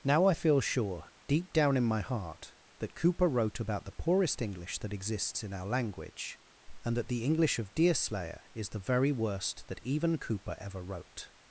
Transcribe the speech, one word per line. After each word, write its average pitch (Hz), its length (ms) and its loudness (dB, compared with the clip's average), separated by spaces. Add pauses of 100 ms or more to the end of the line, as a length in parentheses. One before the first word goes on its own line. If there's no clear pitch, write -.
Now 147 220 4
I 190 80 6
feel 151 280 4
sure, 98 520 -2 (140)
deep 165 260 2
down 147 240 4
in 123 60 4
my 110 180 2
heart, 95 540 -6 (240)
that - 160 -6
Cooper 175 320 4
wrote 120 320 2
about 104 260 -2
the - 60 -10
poorest 180 500 0
English 92 380 -6
that 104 140 -6
exists 104 500 -4
in 98 100 -6
our 92 140 -6
language, 107 760 -6 (420)
and 127 140 2
that 117 100 0
the 120 160 -2
English 156 360 2
of 104 160 -8
Deerslayer 110 800 0
is 110 140 -6
the 107 100 -6
very 127 320 2
worst 110 560 -4
that 95 160 -8
even 151 340 0
Cooper - 420 -4
ever 98 220 -8
wrote. - 500 -10 (180)